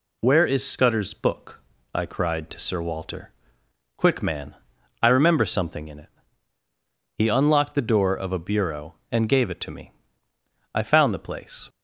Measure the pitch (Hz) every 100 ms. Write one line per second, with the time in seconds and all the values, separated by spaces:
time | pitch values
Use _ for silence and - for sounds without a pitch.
0 | _ _ 120 151 160 135 - - 127 113
1 | 98 - 117 - - - _ _ _ -
2 | 87 - 85 82 78 - - 87 85 80
3 | - - - _ _ _ _ _ _ _
4 | 175 - 95 76 71 - _ _ _ _
5 | 117 127 160 160 104 - 85 80 76 73
6 | 76 _ _ _ _ _ _ _ _ _
7 | _ - 110 117 147 151 147 - 117 110
8 | 95 92 95 90 90 104 90 73 76 _
9 | _ 117 110 135 107 87 - 76 78 _
10 | _ _ _ _ _ _ _ 110 110 151
11 | 135 90 - 78 - - - _